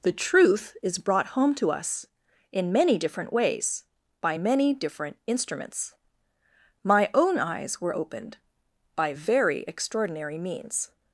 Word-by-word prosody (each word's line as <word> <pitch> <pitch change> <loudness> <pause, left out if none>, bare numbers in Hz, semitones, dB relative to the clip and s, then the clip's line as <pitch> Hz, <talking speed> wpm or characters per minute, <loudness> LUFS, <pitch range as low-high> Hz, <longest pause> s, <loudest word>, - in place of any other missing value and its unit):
The 180 - +3
truth 370 - +4
is 180 - -1
brought 195 +5 0
home 275 +2 +5
to - - +1
us - - -3 0.4
in 185 -1 -2
many 290 -2 +5
different 160 -2 -5
ways, 415 - +1 0.4
by 160 -1 -1
many 270 +9 +3
different 150 - -6
instruments. 240 +1 -3 0.9
My 205 0 +5
own 345 +7 +5
eyes - - -3
were - - -2
opened - - -8 0.6
by 155 -2 0
very 165 - +1
extraordinary 160 -9 -4
means." 175 +1 -4
205 Hz, 130 wpm, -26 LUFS, 165-275 Hz, 0.9 s, home